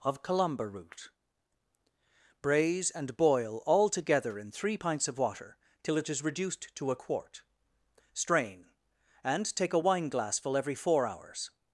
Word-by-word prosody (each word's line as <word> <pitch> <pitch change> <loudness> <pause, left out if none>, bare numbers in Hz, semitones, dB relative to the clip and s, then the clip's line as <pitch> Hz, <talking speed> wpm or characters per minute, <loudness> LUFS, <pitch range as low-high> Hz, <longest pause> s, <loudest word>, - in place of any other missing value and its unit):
of 140 0 -2
Columba 180 - 0
root; 100 -5 -14 1.3
braise 160 +5 +3
and 130 -3 -8
boil 120 -7 +3
all 200 +7 +7
together 150 - +1
in 105 0 -13
three 205 - -2
pints 165 -7 0
of 135 -2 -8
water 120 -7 -3 0.3
till 155 - 0
it 155 0 -1
is 150 0 -2
reduced 180 +3 -3
to 135 -2 -2
a 130 - -1
quart: - - -7 0.7
strain, 90 -2 +1 0.6
and 210 +11 0
take 180 -2 +1
a 170 - +5
wine 180 -3 +3
glassful 125 +2 -1
every 140 0 -1
four - - +3
hours. - - -8
145 Hz, 150 wpm, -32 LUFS, 130-175 Hz, 1.3 s, all